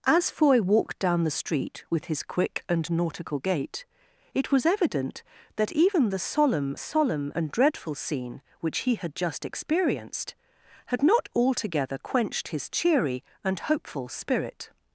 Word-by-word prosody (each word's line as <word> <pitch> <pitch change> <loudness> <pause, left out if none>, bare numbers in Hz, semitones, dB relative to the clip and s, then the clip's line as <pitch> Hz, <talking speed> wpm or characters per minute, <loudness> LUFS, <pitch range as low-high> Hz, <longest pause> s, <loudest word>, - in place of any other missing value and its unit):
As 345 +2 +5
Foy 270 -7 +5
walked 210 +4 +2
down 175 -3 +2
the 155 -2 0
street 150 -5 -3
with 165 -2 0
his 155 -4 -2
quick 180 - -2
and 170 -2 0
nautical 165 -2 -2
gait, 185 - -3 0.5
it 270 - -1
was 270 0 +4
evident 330 - +1 0.4
that 215 -1 +1
even 325 - +4
the 190 - -1
solemn 185 - +1
solemn 240 - 0
and 160 -3 -2
dreadful 250 - +2
scene 130 -3 -5 0.2
which 160 -2 -1
he 250 -2 +1
had 170 -8 -7
just 175 -4 -3
experienced 345 +4 -1 0.5
had 250 +2 -2
not 435 +11 +5
altogether 205 - +1
quenched 235 - -1
his 150 -5 -4
cheery 250 - +2 0.2
and 190 -2 -1
hopeful 150 - -2
spirit. - - -3
185 Hz, 150 wpm, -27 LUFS, -, 0.5 s, As